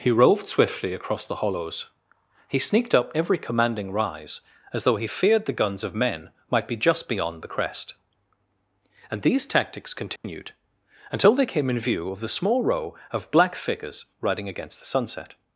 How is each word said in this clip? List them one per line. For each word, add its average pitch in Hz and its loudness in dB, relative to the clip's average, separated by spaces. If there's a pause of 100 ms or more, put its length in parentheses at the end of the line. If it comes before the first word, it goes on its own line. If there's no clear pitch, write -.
He - 2
roved 127 6
swiftly - 0
across - -6
the - -4
hollows; 87 -4 (640)
he 139 -2
sneaked 226 2
up 123 2
every 170 2
commanding 117 0
rise 80 -4 (320)
as 117 -2
though 120 4
he 110 -4
feared 220 2
the 123 -4
guns 98 0
of 90 -6
men 104 -2 (200)
might 113 2
be 120 -4
just 156 2
beyond 85 -4
the 78 -12
crest - -4 (1200)
and 104 -6
these 233 2
tactics - -2
continued - -10 (640)
until 196 6
they 269 2
came 135 0
in 120 0
view 95 -2
of 98 -8
the 110 -6
small 214 0
row 82 0 (160)
of 107 -6
black 175 4
figures - -6 (140)
riding 101 -2
against - -8
the - -12
sunset. - -4 (200)